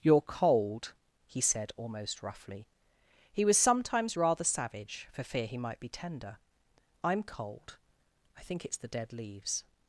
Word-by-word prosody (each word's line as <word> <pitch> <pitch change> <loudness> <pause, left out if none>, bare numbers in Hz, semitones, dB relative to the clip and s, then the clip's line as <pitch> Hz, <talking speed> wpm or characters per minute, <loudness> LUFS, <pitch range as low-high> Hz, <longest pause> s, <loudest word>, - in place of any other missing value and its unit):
"You're 155 -2 +8
cold," 110 - +2 0.3
he 130 - -7
said 110 -4 +4
almost 110 -3 -7
roughly. 100 +3 -11 0.7
He 205 - +2
was 205 0 +8
sometimes 240 -3 +4
rather 165 0 +3
savage, 110 -8 -2
for 135 - -7
fear 120 -2 -3
he 125 +2 -9
might 120 -2 -6
be 120 - -11
tender. 125 - -10 0.7
"I'm 185 +5 +2
cold. 110 - -12 0.6
I - - -18
think 175 -2 -7
it's - - -4
the 120 - -12
dead 115 -1 -7
leaves." 100 -4 -4
120 Hz, 150 wpm, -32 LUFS, 110-170 Hz, 0.7 s, You're